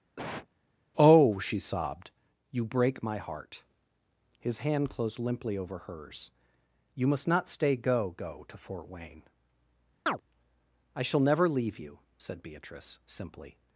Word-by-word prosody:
"Oh," 150 -9 +9
she - - -2
sobbed, - - -3 0.4
"you 120 -2 -2
break 125 +2 0
my 110 -1 -3
heart!" 90 - -11 0.8
His 115 -2 -2
hand 145 -1 0
closed 115 -2 -5
limply 120 -3 -4
over 95 -1 -8
hers. 80 -4 -10 0.6
"You 125 - -1
must 140 +2 +1
not 175 +2 +2
stay 140 -3 +1
go 120 -6 0
go 85 - -11
to - - -16
Fort - - -12
Wayne!" 85 -3 -16 1.7
"I 125 - -3
shall 140 +3 +2
never 150 +6 +5
leave 120 - -3
you," 75 -1 -15 0.2
said - - -10
Beatrice, - - -11
simply. - - -10
120 Hz, 130 wpm, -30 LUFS, 100-140 Hz, 1.7 s, Oh